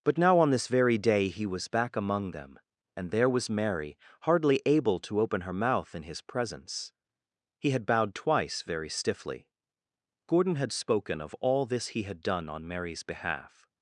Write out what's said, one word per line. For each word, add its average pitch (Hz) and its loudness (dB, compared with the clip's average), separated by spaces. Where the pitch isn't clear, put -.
But 143 2
now 175 6
on 156 6
this 127 2
very 123 4
day 104 4
he 95 -4
was 92 -6
back 120 -2
among 101 -2
them, 69 -14
and 92 -6
there 117 4
was 123 0
Mary 101 -2
hardly 156 4
able 127 4
to 104 -2
open 107 0
her 92 -8
mouth 107 -2
in 82 -10
his 78 -12
presence. 90 -8
He 143 0
had 120 -2
bowed 110 2
twice 120 0
very 80 -6
stiffly - -6
Gordon 180 2
had 139 -2
spoken 95 -2
of 76 -10
all 131 0
this 120 -4
he 113 -6
had 92 -10
done 87 -2
on 80 -10
Mary's 87 -8
behalf. - -8